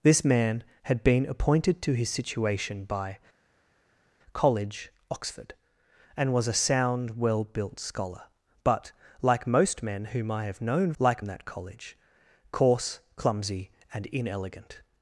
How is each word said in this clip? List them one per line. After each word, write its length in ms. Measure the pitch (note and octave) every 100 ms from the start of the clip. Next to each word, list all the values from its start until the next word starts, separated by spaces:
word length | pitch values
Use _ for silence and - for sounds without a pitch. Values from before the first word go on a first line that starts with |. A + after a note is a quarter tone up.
This 220 | D3+ D#3
man 380 | C#3+ B2 A2+ A2+ - _
had 200 | - B2
been 240 | C3 B2 C3+
appointed 520 | B2+ - D#3 F#3 E3+
to 100 | -
his 160 | B2 A#2
situation 760 | - A#2+ - G#2+ G2+ - G2+
by, 340 | G2+ G2+ F#2+ G2 _ _ _ _ _ _ _ _ _ _ -
College, 580 | - D3 A2 G2+ - - _ _
Oxford, 460 | - - - - - _ _ _ _ _ -
and 160 | C#3
was 160 | B2 A#2
a 40 |
sound, 640 | G#2+ - C3 B2 B2 A#2+ A2
well 280 | A#2 G#2+
built 340 | G#2 - G2+ -
scholar, 440 | - - F#2+ F2+ - _ _ _
but 260 | C3+ A2 - _ - -
(like 260 | B2+ A#2+ -
most 380 | B2 G3 -
men 220 | A2 G2+ G#2+
whom 260 | B2 A2
I 140 | G#2+ G#2+
have 140 | F#2+
known 320 | A2+ D3 F#3+ D3+
like 260 | B2+ A#2+
that 200 | G#2 F#2+
college) 540 | - - F2+ A2 - - _ _ _ _ _
coarse, 480 | - C3 A#2+ - - _ -
clumsy, 560 | C3 G#2+ G2+ F#2+ F#2+ _ _
and 140 | A2+ G2
inelegant. 760 | C3+ A#2 G2 F#2+ F2+ - - _ _